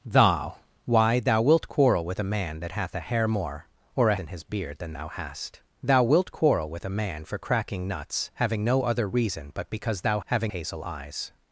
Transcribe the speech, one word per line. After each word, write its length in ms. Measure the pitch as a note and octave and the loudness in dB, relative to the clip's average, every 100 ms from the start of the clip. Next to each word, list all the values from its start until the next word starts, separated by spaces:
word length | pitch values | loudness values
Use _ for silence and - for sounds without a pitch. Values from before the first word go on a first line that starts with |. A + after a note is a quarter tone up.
"Thou! 520 | A#2 A2 G#2+ E2 D2 - _ _ | 4 6 6 6 -2 -10 _ _
Why, 340 | - A2+ A2 B2 | 2 4 4 2
thou 240 | A#2 A2+ | 2 2
wilt 240 | A#2+ D#3+ - | 4 4 2
quarrel 380 | - C3+ F#2 | 2 4 4
with 140 | E2+ F#2+ | 0 -2
a 120 | G2 | -2
man 280 | G#2 E2+ D#2 | -2 -4 -6
that 120 | E2+ | -6
hath 240 | A2 F2+ | -4 -4
a 40 | F2 | -6
hair 280 | - A#2+ A2+ | -4 -2 0
more 400 | A2 D#2+ D2 - _ _ | 0 -2 -8 -14 _ _
or 140 | - A#2 | 0 2
a 60 | G2 | 2
in 100 | D#2 | -4
his 160 | E2+ | -10
beard 340 | - G#2 D2 D2+ | -6 -6 -6 -8
than 140 | E2 | -8
thou 160 | C#2+ D#2 | -8 -10
hast; 540 | - D2+ D2 - - _ _ | -8 -10 -10 -14 -14 _ _
thou 220 | B2 C3 | 2 4
wilt 280 | A#2+ D#3+ F#3 | 6 4 2
quarrel 360 | - D#3 G2 D#2 | 0 2 2 0
with 160 | D#2+ | -6
a 60 | F#2+ | -4
man 340 | G2+ G#2 D#2 | -2 -2 -6
for 140 | D#2+ G2+ | -8 -8
cracking 500 | - A#2+ - F#2+ F#2 | -2 -2 0 -4 -4
nuts, 420 | E2+ - - - | -6 -6 -8 -8
having 280 | - A#2+ G#2+ | -2 0 0
no 200 | G#2+ C3 | 2 2
other 260 | A#2 A#2 G2+ | 2 0 0
reason 440 | B2 A2+ - C#2+ | 0 0 -2 -8
but 160 | - F2+ | -8 -6
because 320 | A2 - G2 | -4 -4 -2
thou 180 | A2+ G#2+ | 0 -2
having 280 | - A#2 G#2+ | 0 -2 -2
hazel 340 | F2+ D#2+ E2 | -4 -6 -8
eyes. 480 | D#2+ D2+ C#2+ - - _ _ | -8 -10 -10 -10 -12 _ _